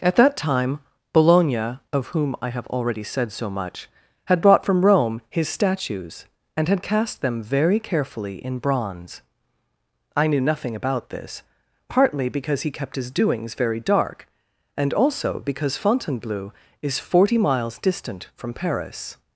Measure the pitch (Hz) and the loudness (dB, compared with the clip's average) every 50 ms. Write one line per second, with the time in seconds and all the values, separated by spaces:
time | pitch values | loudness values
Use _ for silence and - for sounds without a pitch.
0 | - 180 - - 247 285 285 - - 156 135 127 127 127 143 151 _ _ _ _ | 2 4 6 6 6 6 4 0 -2 0 2 2 2 0 -2 -6 _ _ _ _
1 | _ _ - 160 156 160 170 180 170 151 127 113 110 117 127 - _ _ - 139 | _ _ 4 6 8 8 8 6 6 4 0 0 -2 -4 -6 -8 _ _ -4 -4
2 | 123 - - 160 147 139 - - 117 123 117 127 113 - - 127 117 120 113 107 | -2 -2 -2 -2 -2 -2 -2 -4 -6 -4 -4 -4 -6 -4 -4 -2 -2 -2 -2 -4
3 | 107 - - 135 123 110 101 - 120 104 98 95 92 90 - - - _ _ _ | -6 -6 -4 -4 -4 -4 -4 -8 -6 -4 -4 -4 -6 -6 -8 -12 -18 _ _ _
4 | _ _ _ _ _ - 185 165 170 202 196 - - - 190 180 180 202 202 165 | _ _ _ _ _ 0 0 4 6 6 6 6 4 2 2 4 6 6 6 6
5 | 123 113 113 117 _ _ - 165 - - - - 104 95 92 - - - 107 95 | 4 2 -2 -6 _ _ -4 -2 -2 -2 -2 0 0 0 0 -2 -4 -6 -6 -6
6 | 87 82 - - - _ _ _ _ _ _ - 156 151 202 180 - - 208 214 | -6 -10 -14 -18 -20 _ _ _ _ _ _ -4 0 0 0 -2 0 -2 0 0
7 | 226 220 - _ - 127 120 117 110 110 139 139 151 175 196 220 - - 180 156 | 0 -2 -6 _ -4 -2 -2 -4 -4 -2 0 2 2 2 2 0 0 -2 -2 -2
8 | 131 - - 110 101 101 98 - - 127 127 127 - 143 139 127 113 101 90 87 | -2 -2 -6 -6 -6 -6 -6 -6 -6 -6 -6 -2 0 0 0 0 0 -4 -6 -8
9 | 87 87 - - _ _ _ _ _ _ _ _ _ _ _ _ _ _ _ _ | -12 -14 -16 -18 _ _ _ _ _ _ _ _ _ _ _ _ _ _ _ _
10 | _ _ _ 147 156 156 151 139 127 143 156 - - 123 113 101 - 131 135 120 | _ _ _ 0 2 2 2 2 2 0 0 -2 -4 -6 -6 -4 -2 -2 -2 -2
11 | - _ 92 90 87 - - - _ _ _ _ _ _ _ _ _ _ - 254 | -4 _ -10 -10 -10 -10 -16 -16 _ _ _ _ _ _ _ _ _ _ 2 2
12 | 277 - - 143 131 123 110 143 135 - 147 135 - 151 - - 139 - - 139 | 2 2 2 -2 -4 -2 -2 -4 -2 -2 -4 -2 -2 -6 -4 -6 -10 -6 -6 -6
13 | 123 123 131 - 226 185 127 113 113 113 - - 123 117 113 113 117 - 202 175 | -6 -4 0 0 2 2 2 -2 -4 -10 -4 -2 0 0 0 -2 0 2 2 2
14 | 110 - - - - _ _ _ _ _ _ _ _ _ _ - 143 143 - - | 2 0 -6 -14 -20 _ _ _ _ _ _ _ _ _ _ -2 -2 0 2 2
15 | 240 302 269 - - 101 95 101 104 139 135 - 151 139 - - - 196 233 254 | 2 2 0 -2 -4 -4 -4 -2 -4 -6 -4 -2 -4 -4 -4 0 0 0 0 2
16 | - - 135 113 - 113 104 98 95 101 - _ _ _ _ _ - 143 - - | -2 -4 -6 -4 -4 -6 -6 -6 -6 -10 -14 _ _ _ _ _ -8 -6 -6 -6
17 | - - - 175 196 202 233 226 202 151 135 123 117 117 - - - 190 180 - | -4 2 4 4 6 6 4 2 2 2 2 0 -2 -4 -6 -2 -2 -2 -2 -2
18 | - 160 - 92 - - _ - - 120 120 - 185 175 135 92 80 80 - - | -8 -10 -10 -10 -12 -18 _ -10 -10 -10 -8 -4 -4 -2 -2 -2 -4 -8 -10 -14
19 | - - - _ _ _ _ | -14 -14 -16 _ _ _ _